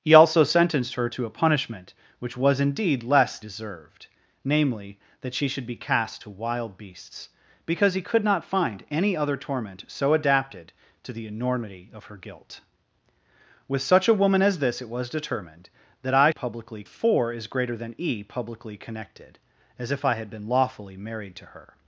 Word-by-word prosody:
He 160 -1 +7
also 160 0 +10
sentenced 150 -5 +2
her 120 -1 0
to 120 +1 -4
a 110 -1 -11
punishment 130 - 0 0.3
which 120 -1 -7
was 135 +2 +3
indeed 140 - +1
less 140 +4 +4
deserved, 105 -6 -12 0.4
namely 125 -9 0 0.2
that 130 -1 -7
she 140 - +1
should 135 -2 -5
be 120 - -6
cast 115 -1 -1
to - - -14
wild 115 0 -5
beasts, 95 -4 -14 0.4
because 185 +4 +2
he 190 - -2
could 225 +4 +1
not 200 -5 +1
find 170 - -2
any 180 +6 +1
other 145 -2 0
torment 110 -10 -6
so 140 +2 0
adapted 135 - +1 0.3
to - - -9
the 115 -2 -9
enormity 110 -4 -5
of 110 - -16
her 105 - -15
guilt. 90 - -16 1.1
With 135 0 -2
such 185 +6 +5
a 225 - +8
woman 195 -2 +4
as 195 -3 +3
this 130 -3 -1
it 125 - -10
was 120 +1 -5
determined 90 - -7 0.3
that 130 +1 0
I 140 +3 +7
publicly 115 -6 -6
four 120 - +1
is 115 -2 -8
greater 125 -1 -2
than 115 0 -9
e 125 -12 -3
publicly 115 -1 -9
connected, 110 -1 -13 0.4
as 125 +1 -6
if 140 0 -3
I 135 - +4
had 110 -2 -8
been 105 -1 -11
lawfully 125 -6 -1
married 105 -2 -9
to - - -14
her. - - -20
125 Hz, 180 wpm, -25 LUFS, 110-145 Hz, 1.1 s, also